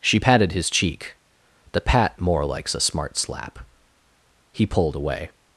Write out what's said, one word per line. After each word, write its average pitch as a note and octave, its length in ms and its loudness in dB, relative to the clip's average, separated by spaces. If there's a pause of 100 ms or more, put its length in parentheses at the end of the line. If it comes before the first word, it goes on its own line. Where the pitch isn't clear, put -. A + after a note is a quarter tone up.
She - 180 2
patted G#2+ 360 4
his F2+ 160 -2
cheek, - 480 -4 (560)
the G#2 80 0
pat - 380 2
more F2 260 2
likes C#2 280 -6
a - 60 -6
smart - 380 -4
slap. - 420 -8 (920)
He - 140 0
pulled E2 320 0
away. C#2+ 360 -6 (240)